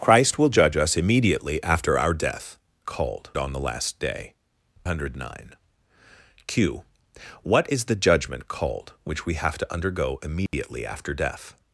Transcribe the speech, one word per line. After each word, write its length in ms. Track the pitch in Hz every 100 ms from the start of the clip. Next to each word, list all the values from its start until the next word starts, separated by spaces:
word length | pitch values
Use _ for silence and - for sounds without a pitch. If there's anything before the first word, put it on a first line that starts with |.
Christ 380 | - 117 135 -
will 100 | 151
judge 260 | 117 78 76
us 200 | 78 -
immediately 640 | 87 123 110 73 71 78
after 340 | - 80 -
our 200 | 67 80
death, 420 | 82 69 - - - _ _
called 460 | - - 64 50 -
on 160 | - 69
the 80 | 67
last 400 | 67 58 - -
day. 360 | 67 - 52 _ _ _ _ _
Hundred 340 | - 82 71 65
nine. 360 | 60 - - - _ _ _ _ - - _ _ -
Q. 380 | - 90 57 - _ _ - - -
What 280 | - 123 170
is 140 | 139
the 180 | 117 107
judgment 460 | 92 82 - 64 -
called 460 | - 69 50 - _
which 240 | - 80 -
we 80 |
have 240 | 82 78 -
to 160 | -
undergo 460 | 87 95 90 67 67
immediately 640 | 73 80 98 69 - 60 55
after 300 | - - 71
death? 400 | 73 - - _ _